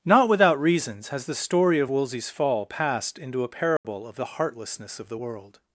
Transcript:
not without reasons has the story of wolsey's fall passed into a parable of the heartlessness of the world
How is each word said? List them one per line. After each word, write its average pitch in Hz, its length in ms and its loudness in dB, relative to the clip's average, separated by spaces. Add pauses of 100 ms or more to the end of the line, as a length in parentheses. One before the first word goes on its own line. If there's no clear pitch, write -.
not 226 260 6
without 185 300 6
reasons 143 500 0
has 135 180 -8
the 147 80 -4
story 180 440 2
of 135 120 0
wolsey's 131 400 -2
fall 127 360 0
passed 135 540 -4
into 127 240 -4
a 120 60 -4
parable 117 580 -4
of 110 80 -18
the 127 100 -6
heartlessness 113 760 -8
of 98 80 -14
the 113 80 -8
world 113 460 -10 (140)